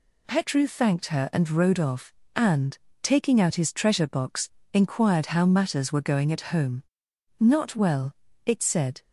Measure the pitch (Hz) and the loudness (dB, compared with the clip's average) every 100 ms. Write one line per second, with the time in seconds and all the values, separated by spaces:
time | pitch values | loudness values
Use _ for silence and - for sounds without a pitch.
0 | _ _ - 285 - 285 285 - 233 170 | _ _ -4 -4 0 0 0 0 0 0
1 | - 147 135 - 160 156 180 180 147 127 | -2 -4 -2 -2 0 2 2 2 -2 -4
2 | - _ - - 226 147 135 - _ _ | -12 _ -8 0 2 2 -2 -6 _ _
3 | - 277 - 240 175 - 160 - 214 208 | 0 0 4 4 4 0 -4 -2 -2 0
4 | 151 135 131 - - - _ 202 196 - | -2 -2 -6 -8 -10 -14 _ 0 2 2
5 | 220 170 147 170 180 185 190 143 135 147 | 2 2 0 0 4 2 0 -4 -2 -4
6 | 143 139 147 160 - 170 135 123 _ _ | -2 -2 -2 -4 -4 -2 -2 -6 _ _
7 | _ _ _ _ 226 311 262 226 196 139 | _ _ _ _ 2 2 -2 -2 0 0
8 | 135 _ - _ - 226 - 180 131 139 | -4 _ -20 _ -4 -2 -2 -2 -2 -6
9 | _ | _